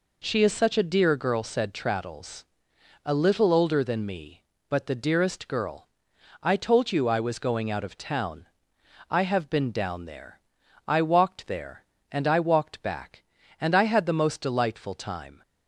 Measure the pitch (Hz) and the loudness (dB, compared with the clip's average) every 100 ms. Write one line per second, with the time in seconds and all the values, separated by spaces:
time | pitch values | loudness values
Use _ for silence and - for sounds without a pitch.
0 | _ _ - 214 208 - 226 - 175 190 | _ _ -2 2 2 4 0 2 0 4
1 | 175 143 131 117 110 - 107 - 123 98 | 4 2 0 -2 -2 -4 -4 -4 -4 -4
2 | 90 76 - - _ _ _ _ _ _ | -6 -14 -16 -18 _ _ _ _ _ _
3 | - 147 175 202 202 165 170 151 123 113 | -2 2 2 4 4 6 4 2 0 -2
4 | 104 90 76 80 _ _ _ 143 - 123 | -4 -8 -12 -20 _ _ _ -4 -2 -4
5 | 139 165 185 - - 131 92 73 _ _ | 0 2 0 -4 -6 -4 -4 -8 _ _
6 | _ _ - - 170 190 - 233 254 170 | _ _ -20 -6 -2 0 4 2 4 0
7 | 120 113 117 113 127 117 110 104 95 - | 2 2 0 -4 -2 -2 -2 -4 -6 -12
8 | - 143 95 78 - _ _ _ _ - | -6 -4 -4 -8 -20 _ _ _ _ -20
9 | - 170 190 196 156 151 131 110 95 87 | -4 -2 0 -2 0 -2 0 -2 -4 -6
10 | 85 71 67 - _ _ _ _ - 156 | -10 -14 -18 -20 _ _ _ _ -2 0
11 | 160 175 185 - - 90 71 - _ _ | 4 4 2 -2 -8 -8 -8 -18 _ _
12 | _ 143 143 165 165 156 - - 104 76 | _ -4 0 0 4 2 2 -8 -8 -8
13 | - - _ _ _ _ 160 185 220 226 | -12 -20 _ _ _ _ 2 2 4 2
14 | 170 160 156 - 139 123 120 - 101 92 | 2 0 0 0 -2 0 0 -2 -12 -10
15 | - 87 71 71 _ _ | -8 -8 -10 -20 _ _